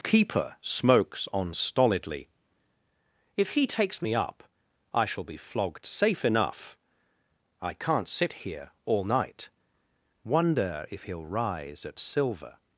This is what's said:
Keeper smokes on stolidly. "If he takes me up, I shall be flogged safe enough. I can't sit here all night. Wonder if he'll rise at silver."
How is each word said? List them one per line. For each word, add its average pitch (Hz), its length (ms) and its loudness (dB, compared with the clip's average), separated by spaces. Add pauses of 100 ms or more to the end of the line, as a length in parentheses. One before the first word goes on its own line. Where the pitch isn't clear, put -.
Keeper 147 580 2
smokes - 720 4
on 92 200 -2
stolidly. 87 760 0 (1040)
"If 196 140 2
he 285 180 2
takes - 340 -2
me 110 140 0
up, - 280 -2 (500)
I 113 120 2
shall 98 180 -6
be 78 140 -10
flogged - 480 -4
safe - 380 0
enough. 110 540 0 (840)
I 87 120 -4
can't 123 340 -2
sit - 260 -2 (120)
here 73 260 -8 (140)
all 107 180 2
night. 113 460 -2 (760)
Wonder 113 680 0
if - 140 -12
he'll 85 200 -8
rise 82 600 -6
at 76 140 -10
silver." 92 600 -4 (180)